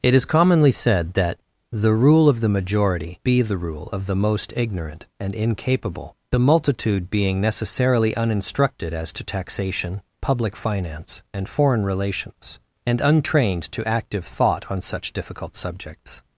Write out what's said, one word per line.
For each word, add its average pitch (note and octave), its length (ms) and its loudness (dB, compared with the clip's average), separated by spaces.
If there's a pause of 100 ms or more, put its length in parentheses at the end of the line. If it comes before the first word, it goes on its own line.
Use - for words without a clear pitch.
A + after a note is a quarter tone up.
It B2+ 120 4
is A#2+ 100 4
commonly D#3+ 460 4
said F2+ 420 0
that F2 240 0 (340)
the A2 220 2
rule D3+ 340 6
of A#2+ 140 2
the A2 80 2
majority F#2+ 760 0
be B2 160 4
the G#2 160 0
rule D#2+ 340 -6
of G2 160 -6
the F#2+ 80 -2
most G#2 400 0
ignorant F2 500 -4 (140)
and G2 160 -4
incapable, G#2 800 -2 (160)
the B2 80 2
multitude B2 720 2
being F#2+ 300 0
necessarily A2 760 2
uninstructed A2 760 -2
as E2 180 -4
to - 140 -8
taxation, F#2+ 760 -4 (200)
public A#2+ 340 -2
finance, F2+ 680 -6 (100)
and F#2+ 160 -6
foreign C3 340 2
relations, - 760 -4 (260)
and A#2+ 140 0
untrained C#3+ 720 2
to A2 140 -4
active A2 380 -4
thought - 460 -2
on F#2+ 100 -2
such - 320 -6
difficult - 440 -8
subjects. - 640 -10 (160)